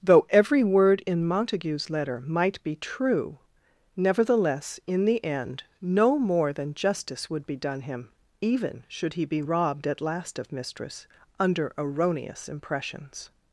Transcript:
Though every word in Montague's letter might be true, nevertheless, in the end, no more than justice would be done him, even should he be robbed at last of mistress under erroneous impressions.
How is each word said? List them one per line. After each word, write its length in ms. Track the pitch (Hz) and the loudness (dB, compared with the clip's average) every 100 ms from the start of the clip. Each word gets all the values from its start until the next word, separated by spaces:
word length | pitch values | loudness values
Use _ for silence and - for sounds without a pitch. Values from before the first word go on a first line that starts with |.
Though 220 | 180 170 - | 10 8 10
every 320 | 208 208 285 | 6 6 4
word 380 | 214 190 190 196 | 6 6 6 4
in 200 | - 170 | 2 0
Montague's 640 | 170 185 233 190 165 147 - | 0 0 -2 -4 -4 -4 -4
letter 320 | 156 139 123 | -4 -4 -6
might 400 | 135 165 180 196 | -4 0 0 -2
be 120 | 156 | -8
true, 640 | 151 - - 262 185 113 156 _ _ _ _ _ | -8 -10 -4 0 0 -2 -10 _ _ _ _ _
nevertheless, 840 | - 185 190 226 240 170 139 - - - | -2 0 2 2 4 2 -2 -8 -12 -4
in 180 | 185 | 0
the 180 | 208 233 | 2 0
end, 400 | 160 143 123 131 - _ | -2 -6 -6 -12 -16 _
no 380 | 180 190 233 294 | -2 4 4 4
more 340 | 226 170 147 | 2 2 0
than 200 | 143 147 | -2 -8
justice 560 | 147 196 196 - 131 - | -2 -2 -2 -8 -12 -8
would 160 | 156 | -8
be 100 | 143 | -6
done 260 | 139 143 135 | -6 -6 -6
him, 280 | 131 127 123 _ _ _ | -8 -10 -10 _ _ _
even 420 | 214 247 185 - - | -2 0 -2 -8 -16
should 260 | - 165 | -6 -4
he 120 | 175 | -2
be 180 | 151 156 | -2 -2
robbed 440 | 147 165 165 143 143 | 0 0 0 -2 -4
at 120 | 139 | -2
last 400 | 156 170 170 - | -4 -4 -8 -10
of 140 | - | -8
mistress 520 | 135 123 - - - - _ _ _ | -8 -10 -10 -12 -12 -20 _ _ _
under 340 | 190 170 147 - | 0 0 -2 -4
erroneous 720 | 143 143 175 156 - - - | -4 0 0 0 -6 -12 -12
impressions. 800 | 147 - 139 - - 139 - - _ _ | -12 -4 -6 -4 -12 -16 -18 -20 _ _